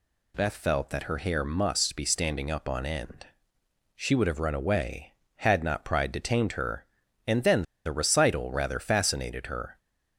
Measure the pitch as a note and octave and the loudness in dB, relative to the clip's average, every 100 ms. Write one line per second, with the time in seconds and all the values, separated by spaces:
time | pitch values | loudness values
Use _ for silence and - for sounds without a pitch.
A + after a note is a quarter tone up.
0 | _ _ _ - G#2 - - C#2 C#2 C#2+ | _ _ _ -2 -2 0 0 0 0 -6
1 | - D#2+ F#2 D#2+ C#2+ E2+ G2 - - - | -4 -4 0 0 0 0 0 0 -2 -2
2 | D2 - D#2+ C#2 C#2 D#2 - B1+ C#2 D#2 | -2 0 0 0 -4 -4 -2 -4 -2 -4
3 | A#1+ - - _ _ _ _ _ _ - | -6 -14 -20 _ _ _ _ _ _ -10
4 | - C3+ F#2 D2+ D#2+ C#2+ D2 G2+ B1+ - | 0 4 4 2 0 0 2 0 0 -8
5 | - _ _ _ A2 F#2+ D#2+ D2 - D#2 | -16 _ _ _ 2 4 2 -2 0 0
6 | C#2 C#2 - A#2+ G#2 - B1 A1 _ _ | 0 -4 -2 0 0 -2 -4 -6 _ _
7 | _ _ - A2+ D#3+ D3 E2+ _ E2 C#2+ | _ _ 0 2 4 2 0 _ -4 0
8 | D2 - D3+ D2+ B1 C2+ C2+ B1+ - G#2+ | 2 4 4 2 -2 -2 -2 -4 0 2
9 | F#2 C#2 B1 A#1+ - B1 - - _ _ | 2 -2 -4 -8 -8 -8 -8 -14 _ _
10 | _ | _